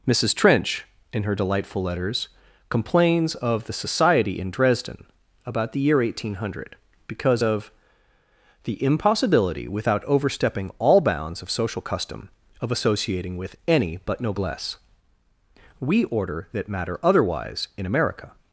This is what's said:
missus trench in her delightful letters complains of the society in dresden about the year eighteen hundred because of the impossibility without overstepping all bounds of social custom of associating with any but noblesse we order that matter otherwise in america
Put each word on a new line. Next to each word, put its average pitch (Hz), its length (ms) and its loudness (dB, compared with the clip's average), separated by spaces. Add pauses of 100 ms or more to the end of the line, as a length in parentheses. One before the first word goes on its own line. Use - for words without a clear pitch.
missus 117 300 2
trench - 520 4 (280)
in 113 100 -2
her 101 120 0
delightful 98 480 -2
letters 90 460 -4 (400)
complains 165 680 2
of 117 300 -2
the - 80 -8
society 135 640 2
in 92 100 -4
dresden - 560 0 (400)
about 117 280 -4
the 139 60 -4
year 143 220 4
eighteen 110 340 -4
hundred 95 400 -8 (320)
because 117 360 0
of 107 320 0 (880)
the - 180 -4
impossibility 135 840 2
without 104 380 -2
overstepping 135 760 0
all 156 220 6
bounds 85 420 -2
of 90 80 -12
social - 320 -2
custom - 460 -6 (320)
of 120 100 -4
associating 92 680 0
with 92 200 -8 (100)
any 123 300 2
but - 240 -4
noblesse 98 560 -4 (1040)
we 175 240 2
order 85 480 -2
that 104 160 -4
matter 90 340 -4
otherwise 90 640 0 (100)
in 98 80 -6
america 117 520 -4 (160)